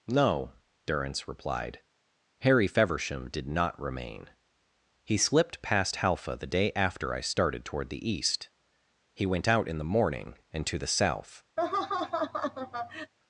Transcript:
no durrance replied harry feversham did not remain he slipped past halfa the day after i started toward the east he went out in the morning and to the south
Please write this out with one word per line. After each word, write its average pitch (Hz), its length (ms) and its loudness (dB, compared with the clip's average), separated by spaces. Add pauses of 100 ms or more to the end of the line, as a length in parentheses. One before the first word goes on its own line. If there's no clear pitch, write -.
no 92 460 2 (340)
durrance 69 400 -2
replied 60 540 -6 (580)
harry 127 280 6
feversham 73 640 0
did 69 180 -6
not 82 320 0
remain 60 500 -8 (760)
he 107 140 0
slipped - 440 2
past - 360 0
halfa 82 380 0
the 69 120 -8
day 92 280 2
after 92 380 0
i 64 80 -4
started 65 440 0
toward 71 240 -4
the - 200 -6
east - 400 -2 (640)
he 101 120 -2
went 92 220 2
out 113 200 4
in 80 100 -4
the 76 60 -2
morning 78 540 0 (140)
and 78 140 -4
to - 120 -4
the 73 100 -4
south - 560 0 (1900)